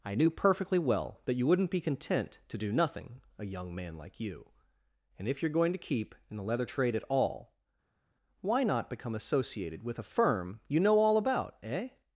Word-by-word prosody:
"I 100 -1 -5
knew 160 +8 +5
perfectly 190 +1 +3
well 135 -8 0
that 125 - +1
you 125 0 +1
wouldn't 180 +4 +5
be 185 - 0
content 155 -5 -2
to - - -7
do 105 0 -3
nothing, 130 -3 -1 0.2
a 105 - -8
young 90 -3 -8
man 90 -2 -7
like 80 -2 -15
you, 100 -9 -8 0.7
and 95 - -7
if 135 +3 -2
you're 160 - +2
going 170 +2 +3
to 185 - -8
keep 110 -3 -2
in 105 - -10
the 100 - -7
leather 120 +4 -1
trade 125 -2 0
at 110 - -1
all, 135 -1 0 0.8
why - - +2
not - - 0
become 115 -2 -6
associated 110 - -2
with 120 0 -6
a - - -6
firm 105 - +1
you 150 +3 +3
know 210 +3 +7
all 215 0 +6
about, 255 +4 0
eh? 180 - -4
125 Hz, 200 wpm, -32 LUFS, 105-170 Hz, 0.8 s, know